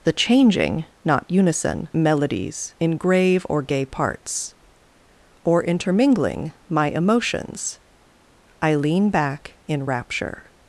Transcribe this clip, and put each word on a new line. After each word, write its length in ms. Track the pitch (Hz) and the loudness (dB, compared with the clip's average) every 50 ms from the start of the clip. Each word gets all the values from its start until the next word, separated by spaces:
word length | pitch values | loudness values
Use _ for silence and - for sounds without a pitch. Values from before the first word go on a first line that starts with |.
| _ | _
The 100 | 165 160 | -2 0
changing 720 | - - - 233 269 269 226 185 - 78 73 - 160 160 - _ _ _ | 0 0 2 4 6 6 6 4 4 0 0 -2 -4 -6 -10 _ _ _
(not 240 | 165 147 - - - | 0 0 0 0 0
unison) 580 | 170 190 196 175 160 - - - - - - - - | 2 4 4 4 2 0 -2 -2 -4 -4 -8 -4 0
melodies 800 | 160 160 156 156 143 147 147 - 92 - 151 - - - - - _ | 2 2 2 2 2 0 -2 -2 -4 -6 -8 -8 -10 -12 -12 -6 _
in 180 | 165 165 165 | -2 -2 -2
grave 480 | 151 - 180 185 185 185 185 185 185 - | 0 0 2 2 4 4 2 2 0 0
or 140 | - 151 151 | -2 -4 -4
gay 240 | 139 - 143 135 135 | -2 -2 -2 -2 -2
parts, 680 | 135 - - 151 113 62 - _ - - - - - - _ _ - _ _ _ _ _ _ _ _ _ _ _ _ _ _ _ | -4 -4 -4 -4 -4 -4 -6 _ -8 -8 -8 -8 -10 -14 _ _ -20 _ _ _ _ _ _ _ _ _ _ _ _ _ _ _
or 200 | 170 170 175 - | 2 2 2 2
intermingling, 920 | 175 170 175 - 190 180 208 262 285 254 170 135 90 - - - 160 - _ _ | 0 -2 -2 0 0 2 4 4 4 4 4 2 -2 -2 -4 -8 -10 -10 _ _
my 220 | - 160 156 151 147 | -4 -2 0 0 0
emotions. 880 | - 156 170 202 226 240 226 - - - - - - - - - - - _ _ _ _ _ _ _ _ _ _ _ _ _ _ _ _ - | 0 0 2 2 2 2 0 -2 -4 -6 -6 -10 -10 -10 -10 -10 -10 -12 _ _ _ _ _ _ _ _ _ _ _ _ _ _ _ _ -2
I 120 | 156 151 | 0 0
lean 360 | 147 143 147 165 185 202 208 | 0 0 0 2 2 2 2
back 460 | 190 175 147 139 135 147 - - - _ _ | 2 0 -2 -2 -4 -8 -14 -20 -20 _ _
in 180 | - 156 143 139 | -6 -4 -4 -2
rapture. 680 | 135 131 123 117 _ - - - - - - - - _ _ _ | -4 -4 -4 -4 _ -6 -6 -6 -6 -8 -12 -18 -20 _ _ _